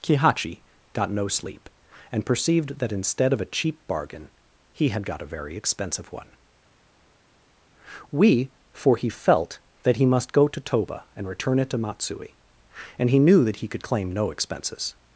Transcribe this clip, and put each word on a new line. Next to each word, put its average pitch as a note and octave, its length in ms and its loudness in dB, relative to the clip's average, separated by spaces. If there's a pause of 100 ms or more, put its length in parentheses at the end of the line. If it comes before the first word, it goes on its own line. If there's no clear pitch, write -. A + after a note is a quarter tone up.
Kihachi C3+ 600 0 (320)
got G2+ 180 -2
no G2+ 160 -2
sleep, - 420 -8 (420)
and A2 140 -4
perceived D3 540 0
that A2 120 -4
instead A#2 420 0
of A#2+ 60 -2
a F#2+ 60 -4
cheap - 420 -6
bargain D2+ 420 -8 (440)
he D3 160 0
had G2+ 160 -4
got F2+ 160 -8
a D2+ 40 -10
very D2+ 300 -10
expensive - 560 -6
one; - 180 -14 (1800)
we C#3+ 400 4 (220)
for B2 240 4
he A#2+ 100 -4
felt - 500 0 (260)
that B2 120 4
he C3 80 2
must B2+ 300 2
go C#3+ 140 6
to C#3+ 120 -6
Toba - 440 -4 (120)
and G2+ 100 -8
return C3 340 -2
it C3 100 -2
to B2 80 -2
Matsui, - 580 -8 (640)
and B2 120 2
he C3+ 80 6
knew D#3 280 8
that G#2+ 120 -2
he G#2+ 100 -8
could - 160 -8
claim G2 280 -2
no F#2+ 220 -2
expenses. - 640 -8 (180)